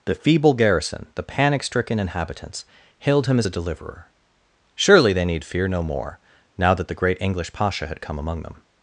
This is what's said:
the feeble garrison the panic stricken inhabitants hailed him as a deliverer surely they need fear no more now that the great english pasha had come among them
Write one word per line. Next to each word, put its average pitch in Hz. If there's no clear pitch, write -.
the 95
feeble 147
garrison 104
the -
panic 139
stricken 117
inhabitants 82
hailed 143
him 131
as 113
a 101
deliverer 85
surely 147
they 90
need 82
fear 92
no 90
more 71
now 92
that 90
the 80
great 92
english 92
pasha 98
had 78
come 78
among 78
them -